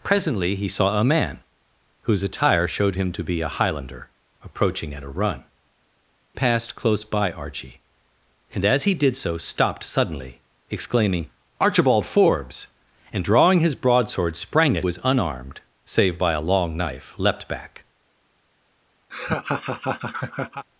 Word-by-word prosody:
Presently 120 - +1
he 100 +1 -3
saw 100 +2 +2
a - - +3
man, 150 +6 +1 0.6
whose 100 -4 0
attire 100 - +2
showed 100 -2 0
him 95 -1 -1
to 85 - -5
be 85 0 -2
a 80 - -1
Highlander, 65 -6 -3 0.3
approaching 75 -3 -2
at 70 - -11
a 70 - -11
run; 70 - -3 0.9
passed 120 -2 0
close 110 -2 0
by 105 -3 0
Archie, 65 - -10 0.7
and 95 - -3
as 135 +7 +4
he 200 - +3
did 135 -6 +2
so 85 -10 -2
stopped 80 - 0
suddenly, 65 -5 -3 0.3
exclaiming, 95 -10 0 0.3
"Archibald - - +4
Forbes!" 65 -3 +2 0.4
and - - -2
drawing 120 - +6
his 160 -4 +2
broadsword 105 -10 +2
sprang 150 - +3
at - - -2
was 90 0 -2
unarmed 80 - -1 0.2
save 90 -2 +1
by 85 -3 +2
a 75 - -1
long 85 -1 0
knife, 80 -7 -6
leapt - - 0
back. - - -10
95 Hz, 135 wpm, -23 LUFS, 80-120 Hz, 0.9 s, drawing